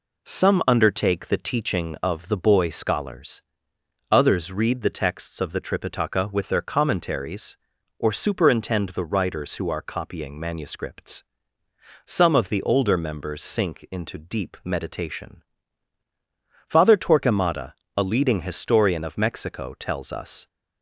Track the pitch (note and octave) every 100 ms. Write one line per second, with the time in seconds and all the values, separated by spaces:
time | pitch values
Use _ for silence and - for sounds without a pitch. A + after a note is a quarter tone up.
0 | _ _ - - F#3+ F#3+ - A#2+ G#2+ -
1 | G2+ F2+ - F#2 - A#2+ - F#2 E2 D#2
2 | F#2 E2 - G2+ A2 G2+ F2 - - D2+
3 | C2+ A#1+ - - _ _ _ _ _ _
4 | _ A2+ C#3 F#2 D#2+ F#2+ A2+ B2+ G#2 -
5 | F#2 - - - F2 F2+ - F#2 F2 -
6 | D#2+ F#2 G2+ G2+ - F#2 - D3 D3+ F#2+
7 | - D2 C#2 G2 - - _ _ _ _
8 | A2+ G#2 G#3 F#3+ D#3+ A#2 - A2 F#2+ -
9 | D#2+ G2 F#2 D#2 D2 - F2+ D#2 - F2+
10 | D#2+ E2 C#2+ D2 E2 E2 D2 - C2+ -
11 | - - _ _ _ _ _ _ - -
12 | - - E3+ D3 G2+ G2+ - C3+ A2 F2+
13 | D#2 D2+ D2+ D2+ - - F#2 D#2 - F#2
14 | E2+ E2 E2 A2 F2 - F#2 F2 - -
15 | E2 - - E2 _ _ _ _ _ _
16 | _ _ _ _ _ _ _ D#3+ G3 G#3+
17 | - D3+ C3 G2+ F2+ D2 C2 _ _ -
18 | F#2+ A2+ C3 G2+ E2 - - A2+ G2+ E2
19 | D#2+ - A2 - - - C2+ C2+ - C#2+
20 | - G#1+ B1 - - _ _ _